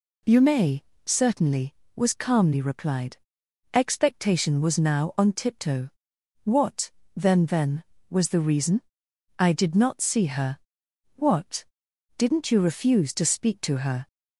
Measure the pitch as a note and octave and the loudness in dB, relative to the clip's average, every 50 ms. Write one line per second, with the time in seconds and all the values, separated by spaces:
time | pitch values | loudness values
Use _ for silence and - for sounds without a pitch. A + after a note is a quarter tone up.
0 | _ _ _ _ _ - A3+ B3 C4 D4+ D4+ C4+ F#3 C#3+ C3+ C#3+ _ _ _ _ | _ _ _ _ _ 4 6 6 6 4 4 2 0 0 0 -4 _ _ _ _
1 | _ - - - B3+ B3 G#3 - E3+ D3 C#3 C3+ C3 C#3 _ _ - _ _ - | _ -6 -2 0 0 0 2 0 0 0 0 -2 -6 -8 _ _ -20 _ _ -4
2 | A#3+ A#3+ - _ - B3+ B3+ A3+ F#3+ D#3+ C#3+ C#3 C3 C#3 C3+ - - D#3 C3+ B2+ | -4 -4 -4 _ -4 0 2 2 2 2 2 0 -2 -4 -6 -4 -4 -4 -4 -4
3 | B2+ B2 - _ _ _ _ _ _ _ _ _ _ _ - A#3+ B3+ - - - | -4 -8 -10 _ _ _ _ _ _ _ _ _ _ _ 0 0 0 0 -2 0
4 | D4+ C#4+ - _ - G#3 F#3 D#3+ - D#3+ D3 C#3+ D3+ E3 D3+ - D#3 D#3 D3 C#3+ | 0 0 0 _ 0 0 0 0 0 0 0 0 0 0 0 2 2 2 2 0
5 | D3+ E3+ - - G3+ G#3 F#3+ - - B3 - _ - D#3+ C#3 B2+ C3 C#3+ _ _ | -2 -2 0 2 2 2 0 0 -6 -6 -6 _ -6 -4 -4 -4 -6 -10 _ _
6 | _ _ _ _ _ _ _ _ _ G#3+ A3+ C#4+ B3+ F#3+ _ - - - _ - | _ _ _ _ _ _ _ _ _ 0 2 2 0 0 _ -8 -10 -10 _ -20
7 | - - _ - E3+ F#3+ F#3 F3+ E3+ D3+ F3+ E3 D3 C#3 C#3+ D#3 - _ - - | -20 -16 _ 0 2 2 4 4 2 2 0 -2 0 -2 -4 -6 -8 _ -20 -20
8 | _ _ F3 F#3 F3 - - E3+ D#3 D#3 D3+ D3 C#3+ E3+ F3+ A#3+ _ _ _ _ | _ _ -2 -2 -2 0 0 0 0 0 0 0 0 0 -2 -2 _ _ _ _
9 | _ _ _ _ _ _ _ - F3+ F3 E3 - G3 E3 D#3 G3+ A#3+ B3+ - - | _ _ _ _ _ _ _ 0 2 2 2 0 -2 0 2 2 2 0 -2 -4
10 | - - - A#3 F#3+ C#3+ C3+ C3+ C#3 C3 C#3 _ _ _ _ _ _ _ _ _ | -6 -4 -2 -2 -2 -2 -2 -4 -4 -4 -6 _ _ _ _ _ _ _ _ _
11 | _ _ _ - C#4+ D4 G#3 D3 - _ - - - _ _ _ _ _ _ _ | _ _ _ -2 0 2 2 0 -2 _ -14 -14 -14 _ _ _ _ _ _ _
12 | _ _ _ - A#3+ A#3+ D4+ E4 - - A#3+ G#3 F3+ E3+ - - - B3+ C4 G#3+ | _ _ _ -4 -2 0 0 -2 0 0 0 2 2 0 -2 0 0 2 2 2
13 | D#3 C3 - - E3 - - - - A3+ G3+ _ - - C#3+ C3 C3+ C#3 B2+ B2+ | 0 -2 -4 -4 -4 -4 -4 -2 -2 -4 -4 _ -4 -4 -4 -4 -4 -4 -6 -6
14 | C3+ _ _ _ _ _ _ | -8 _ _ _ _ _ _